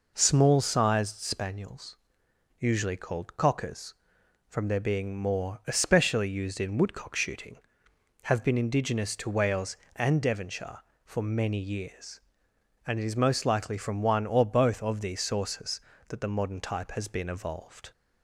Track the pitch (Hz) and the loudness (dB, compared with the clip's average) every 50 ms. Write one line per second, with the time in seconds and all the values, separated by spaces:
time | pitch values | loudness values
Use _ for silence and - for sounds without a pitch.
0 | _ _ _ - - - 147 135 139 143 143 139 127 - - 131 113 107 107 110 | _ _ _ 0 2 4 6 8 8 8 8 6 4 2 2 4 4 6 6 4
1 | 104 101 107 - - - - - 101 95 98 101 98 - 123 - - - - _ | 2 0 -4 -10 -8 -8 -4 -4 -4 -6 -6 -8 -10 -12 -14 -16 -16 -18 -20 _
2 | _ _ _ _ _ _ _ _ _ _ _ _ 127 120 113 107 104 95 92 - | _ _ _ _ _ _ _ _ _ _ _ _ 0 2 2 2 0 -2 -4 -4
3 | - - 90 85 87 - _ - - 147 - - - - - - - - - _ | -6 -6 -6 -6 -6 -8 _ 2 2 2 2 2 -8 -10 -10 -12 -16 -16 -18 _
4 | _ _ _ _ _ _ _ _ _ _ - 117 104 101 104 98 101 104 101 98 | _ _ _ _ _ _ _ _ _ _ -4 -4 -2 0 -2 0 0 0 -2 -2
5 | 98 98 98 98 98 98 98 95 92 95 101 - _ - - - - - 185 180 | -2 -4 -6 -2 -2 0 0 0 -2 -4 -8 -8 _ -4 -2 -2 4 6 6 6
6 | - - - 113 101 98 95 98 95 95 98 - 98 95 101 120 185 196 - - | 6 4 0 0 0 0 -2 -4 -4 -4 -4 -4 -4 -2 2 0 0 0 0 -10
7 | - - - - - - 69 - - - - - _ _ _ _ _ _ _ _ | -12 -8 -4 -4 -4 -4 -6 -10 -14 -16 -18 -20 _ _ _ _ _ _ _ _
8 | _ _ _ _ - - 135 113 - 139 123 120 120 117 123 139 131 127 120 110 | _ _ _ _ 0 0 0 2 2 2 2 2 0 2 0 0 0 0 -2 -2
9 | 104 98 - - - 113 104 107 104 101 98 95 95 - - _ - _ _ - | -2 -4 -6 -6 -6 -2 0 2 2 2 2 0 -2 -6 -10 _ -18 _ _ 0
10 | 120 135 151 151 127 127 110 101 95 92 - - - - 117 - _ _ _ _ | 2 4 4 4 2 0 0 -2 -6 -8 -10 -10 -10 -12 -14 -16 _ _ _ _
11 | _ - - 120 107 107 110 113 113 107 104 101 95 98 101 101 92 87 - - | _ -6 -4 -4 -2 0 0 0 0 0 0 -2 -4 -4 -6 -6 -6 -10 -14 -16
12 | - - - - _ _ _ _ _ _ _ _ _ _ _ _ _ - 117 113 | -16 -16 -18 -18 _ _ _ _ _ _ _ _ _ _ _ _ _ -4 -4 -2
13 | 110 110 107 120 123 135 127 - - 131 110 107 - - 107 98 - - 101 101 | -2 -2 0 2 2 4 2 2 2 2 0 0 0 -4 -8 -6 -4 -4 -4 0
14 | 107 113 110 107 107 95 107 123 120 107 104 120 131 120 104 - 107 110 110 107 | 2 2 2 2 0 2 4 4 4 4 4 4 4 4 2 0 -4 -4 -4 -2
15 | 104 95 92 - - - 113 104 98 - - - - - - - _ - - _ | -4 -6 -4 -4 -4 -2 -2 -2 -2 -4 -6 -10 -8 -8 -8 -10 _ -20 -20 _
16 | _ _ - - - 104 101 104 101 95 95 92 - - 104 90 90 - - 117 | _ _ -8 -6 -4 -2 0 0 0 -2 -4 -8 -6 -4 -4 -6 -6 -6 -6 -8
17 | 104 104 - 92 90 87 90 92 - 85 78 87 - - - - - - _ _ | -8 -4 -4 -4 -4 -4 -6 -6 -6 -6 -8 -8 -12 -16 -20 -20 -20 -20 _ _
18 | _ _ _ _ | _ _ _ _